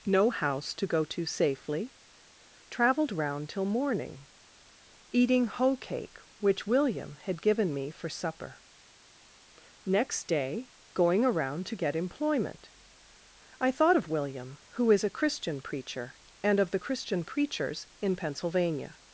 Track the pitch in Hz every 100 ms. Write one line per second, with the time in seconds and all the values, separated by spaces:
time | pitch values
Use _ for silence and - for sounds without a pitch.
0 | - 190 214 - 147 139 - - 196 160
1 | 156 - 165 - 156 135 - 151 247 -
2 | - - - - - - - - 240 262
3 | 302 175 147 143 151 196 196 220 285 202
4 | 127 135 139 - - - - - - -
5 | - 247 247 254 233 - 254 269 - 123
6 | - - - - 202 196 196 254 294 156
7 | 143 143 - 170 208 214 190 139 139 -
8 | 160 - 165 - - 127 - - - -
9 | - - - - - - - - - 190
10 | 262 - - 160 131 180 254 - - -
11 | 170 190 254 180 135 151 185 196 156 160
12 | 180 - 302 294 156 - - - - -
13 | - - - - - - 262 262 320 349
14 | 156 156 143 131 127 139 - - 233 202
15 | 202 - 302 - - 143 - 143 - 131
16 | 123 - - - 208 202 185 185 - 262
17 | - 180 165 - 285 - 139 170 - -
18 | 202 185 160 143 175 180 175 151 127 -
19 | -